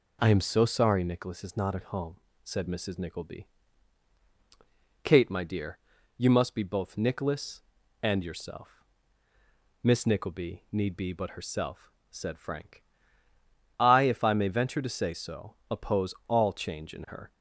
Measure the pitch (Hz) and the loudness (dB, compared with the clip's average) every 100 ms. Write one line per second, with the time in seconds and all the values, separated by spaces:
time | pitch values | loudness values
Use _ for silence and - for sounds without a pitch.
0 | _ _ 113 104 - 110 117 - 117 98 | _ _ 6 6 4 2 2 4 2 4
1 | 87 87 92 87 95 - 98 95 - 98 | 0 -4 -10 -10 -8 -4 -2 -4 -6 -8
2 | 82 87 _ _ - 101 90 87 - 92 | -8 -12 _ _ -8 -6 -4 -6 -6 -8
3 | 87 - 80 82 - _ _ _ _ _ | -8 -8 -10 -14 -16 _ _ _ _ _
4 | _ _ _ _ _ _ _ _ _ _ | _ _ _ _ _ _ _ _ _ _
5 | - 147 117 95 85 90 76 - _ _ | 6 6 6 -2 -4 -6 -8 -12 _ _
6 | _ - 123 123 127 - 95 101 92 - | _ 0 6 6 4 -2 -4 -4 -4 -2
7 | 113 135 139 143 - - _ _ _ _ | -2 -2 -4 -4 -8 -16 _ _ _ _
8 | 110 98 85 78 - - - _ _ _ | -2 -2 -4 -12 -14 -16 -18 _ _ _
9 | _ _ _ _ _ _ _ _ 120 120 | _ _ _ _ _ _ _ _ 2 4
10 | 117 104 95 85 87 90 _ 104 101 90 | 4 0 -2 -6 -10 -10 _ -2 -2 -2
11 | 92 85 92 - - - 78 65 _ _ | -6 -6 -8 -10 -8 -6 -6 -8 _ _
12 | _ - 90 78 - 76 - - _ _ | _ -10 -8 -8 -10 -10 -12 -20 _ _
13 | _ _ _ _ _ _ _ - 123 127 | _ _ _ _ _ _ _ 2 6 8
14 | 135 117 113 107 98 101 127 156 131 - | 6 2 2 2 2 0 -2 -2 -6 -4
15 | 92 85 - 76 - _ _ 110 - 101 | -4 -4 -12 -12 -14 _ _ -10 0 0
16 | 92 - - 117 104 - - 78 80 - | 0 -8 -2 2 2 -2 -8 -8 -12 -14
17 | - - - _ | -12 -14 -16 _